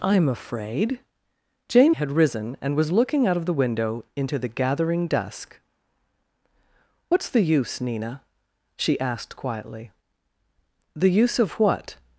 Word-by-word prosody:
I'm 190 -4 +3
afraid" 125 - -3 0.7
Jane 270 +7 +7
Had 150 - 0
risen 130 -6 +1
and 140 +1 -2
was 155 +1 +1
looking 250 - +3
out 180 - +2
of 170 -1 -3
the 175 - 0
window 115 -4 -1
into 140 0 -2
the 125 -1 -4
gathering 165 +8 -1
dusk. - - -4 1.5
"What's 360 +2 +1
the 235 - +4
use, 155 -8 0
Nina?" 120 +2 -5 0.5
she - - 0
asked 125 -4 -5
quietly. 110 -3 -8 1.0
"The 190 +4 +4
use 235 +6 +3
of 220 -2 0
what?" 210 -3 +1
145 Hz, 135 wpm, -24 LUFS, 120-190 Hz, 1.5 s, Jane